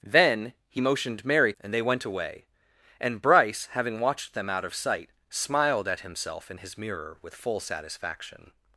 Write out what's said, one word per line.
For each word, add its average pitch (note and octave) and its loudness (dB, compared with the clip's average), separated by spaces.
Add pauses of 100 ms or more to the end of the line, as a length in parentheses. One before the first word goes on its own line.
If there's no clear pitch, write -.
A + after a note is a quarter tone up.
Then A#2+ 6 (140)
he - -4
motioned A#2 0
Mary D3+ 4
and G2+ -6
they A#2 2
went B2+ 0
away, F2+ -6 (540)
and A#2+ -4
Bryce, C3+ 4
having A#2+ -2
watched B2+ -2
them G2+ -4
out F#2+ -2
of F2+ -8
sight, F#2 -4 (180)
smiled C#3 0
at F#2 -4
himself E2 -10
in F2+ -12
his F2+ -14
mirror E2+ -8
with E2 -16
full A2+ -4
satisfaction. - -10 (240)